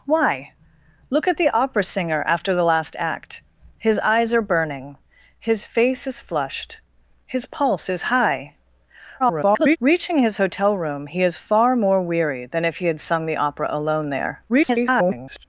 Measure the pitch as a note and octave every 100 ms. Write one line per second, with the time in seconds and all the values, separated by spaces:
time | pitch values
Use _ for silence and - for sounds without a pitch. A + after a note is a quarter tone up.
0 | - D#4+ B3 C3+ C3+ _ - _ _ _
1 | _ C#4+ F4+ F4 E4 A3+ C4 A3 F3+ G3
2 | E3+ D#3 - E3+ - F3+ E3+ D#3+ D#3+ -
3 | E3 - - - _ _ - _ A3 G#3
4 | G#3 A3 A3+ A#3 G#3 E3+ D#3 C#3 C#3 C#3
5 | _ _ _ _ - A3 - A#3 B3 B3+
6 | C4+ - - D#3+ C3+ - - - _ _
7 | _ _ _ B3+ - - C#4 F#3+ F#3 F3+
8 | - B3+ G3+ C3+ C#3+ _ _ _ _ -
9 | - - B3+ D#3+ G3 G#3 D4+ D#4+ B3 F4
10 | - D4+ A#3 G#3 F#3+ - G3+ G3+ D#3 C#3+
11 | D3 F3+ F3+ - - G#3+ B3 B3+ G3 F#3+
12 | F3 E3+ D#3 C3 B2 E3 E3 - F3+ D#3+
13 | - E3 D#3+ D#3 D3 D3+ D3+ D3+ D3+ D#3
14 | D3+ C3+ - - _ B3 D#4+ A#3+ A#3+ B3+
15 | F3+ B2 B3+ -